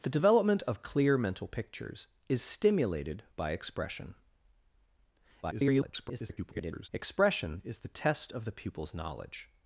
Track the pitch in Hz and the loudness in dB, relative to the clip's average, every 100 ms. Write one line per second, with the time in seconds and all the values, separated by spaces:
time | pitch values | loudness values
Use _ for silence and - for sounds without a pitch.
0 | - 147 190 226 202 202 - 107 - 143 | 0 4 6 6 6 2 0 -4 -2 4
1 | 143 135 104 92 - - - - - - | 4 4 2 -2 -6 -6 -8 -10 -10 -10
2 | - _ _ 127 - - 208 202 110 78 | -16 _ _ -2 0 4 4 6 2 0
3 | 71 76 - - 78 80 - - 80 - | -4 -6 -10 -4 -2 -2 -4 -6 -6 -6
4 | - - _ _ _ _ _ _ _ _ | -12 -16 _ _ _ _ _ _ _ _
5 | _ _ _ _ 80 107 139 135 - - | _ _ _ _ -6 2 4 4 2 -6
6 | - 127 110 - - - 82 - - - | -8 -8 -8 -8 -6 -4 -4 -6 -8 -6
7 | - - 202 - 82 85 110 117 - - | -4 4 4 4 -4 -4 -6 -8 -10 -2
8 | 151 147 - 123 113 - 101 - 78 82 | 0 0 -4 -6 -6 -6 -8 -6 -8 -6
9 | 80 - 50 - - _ | -6 -8 -10 -14 -16 _